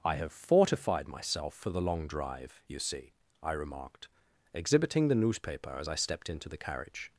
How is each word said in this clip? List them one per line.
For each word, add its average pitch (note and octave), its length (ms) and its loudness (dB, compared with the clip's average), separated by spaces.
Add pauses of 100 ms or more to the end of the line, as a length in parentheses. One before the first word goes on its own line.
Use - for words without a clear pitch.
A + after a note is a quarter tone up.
"I D#2+ 120 2
have D2+ 160 -4
fortified A2+ 760 4
myself - 460 -4
for - 160 -6
the F2+ 120 0
long E2+ 260 0
drive, C2+ 600 -6
you C#2+ 120 -10
see," C2+ 340 -6 (300)
I D#2+ 100 0
remarked, C#2+ 540 -8 (460)
exhibiting D3+ 540 4
the C#3 80 6
newspaper F#2 600 0
as D2 120 -4
I D#2 80 -2
stepped - 340 -2
into D#2 180 -8
the - 100 -10
carriage. - 500 -8 (100)